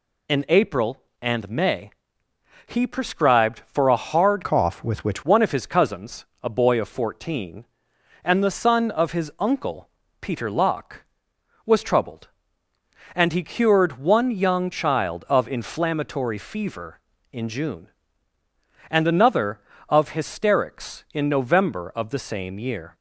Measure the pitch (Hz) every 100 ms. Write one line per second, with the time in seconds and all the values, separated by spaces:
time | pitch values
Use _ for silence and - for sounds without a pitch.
0 | _ _ - 143 139 180 214 139 110 131
1 | _ _ 120 117 95 120 180 95 104 _
2 | _ _ _ _ _ - _ 240 247 -
3 | - - 147 123 113 - _ - 135 120
4 | - 160 196 202 - 143 87 - 120 107
5 | - - 151 214 226 135 - 185 131 90
6 | 110 - _ _ 120 110 123 120 101 -
7 | 113 - - 147 85 90 - _ _ _
8 | _ _ 170 185 196 - 240 233 233 160
9 | 165 170 151 - 214 277 98 82 _ _
10 | _ _ - 165 113 110 185 90 - -
11 | _ _ _ _ _ _ - 220 - 151
12 | 85 78 - _ _ _ _ _ _ _
13 | - - 165 170 160 - 233 202 180 123
14 | 143 220 254 202 185 180 180 - 160 127
15 | 92 87 - 135 113 127 107 - 165 156
16 | 139 143 123 107 - 214 202 95 85 -
17 | _ _ _ 123 113 113 156 87 98 _
18 | _ _ _ _ _ _ _ _ - 160
19 | 160 170 240 170 104 110 _ - - 151
20 | 151 160 143 - 208 185 80 - - -
21 | _ 151 143 139 123 175 190 90 87 113
22 | 110 135 - 101 92 98 127 104 80 _